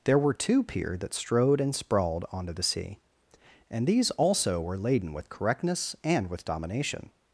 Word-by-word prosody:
There 135 +1 +6
were 145 -1 +4
two 245 - +2
pier 90 - -5
that - - -8
strode 130 +5 +3
and 140 0 0
sprawled 85 -4 0
onto 90 -2 -7
the 90 - -8
sea, 85 - -1 0.7
and 115 +1 -2
these 240 +5 +4
also 145 - +2
were 90 +3 -5
laden 100 - 0
with 75 - -11
correctness 175 - -1
and 155 - +1
with 90 0 -9
domination. 85 - -4
115 Hz, 170 wpm, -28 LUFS, 90-145 Hz, 0.7 s, There